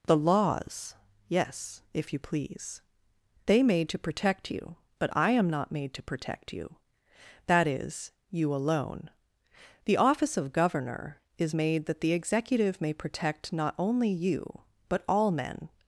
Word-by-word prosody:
"The 165 - +7
laws? 175 - +2 0.3
Yes, 180 0 -2
if 155 0 -4
you 145 - -3
please. 150 +1 -6 0.6
They 220 +6 +7
made 170 -10 +4
to - - -3
protect 190 +4 -1
you, 170 +1 -8 0.2
but - - -1
I 225 - +5
am 230 -8 +4
not 145 -3 -3
made 140 -3 -5
to - - -10
protect - - -8
you - - -10 0.7
that 175 -2 +6
is, 135 -2 -4 0.2
you 160 -6 0
alone. 140 0 -2 0.8
The 200 - +4
office 290 +3 +4
of 135 -1 -2
governor 150 -3 -1 0.2
is 165 -1 -1
made 160 -1 +1
that 160 -1 -3
the 165 0 +2
executive 210 +2 +1
may 155 -1 -1
protect 155 +1 -5
not 155 -3 -1
only 225 +4 +2
you, 180 0 -2 0.3
but 180 - -1
all 205 +2 +4
men. 155 - -5
165 Hz, 150 wpm, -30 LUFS, 155-195 Hz, 0.8 s, The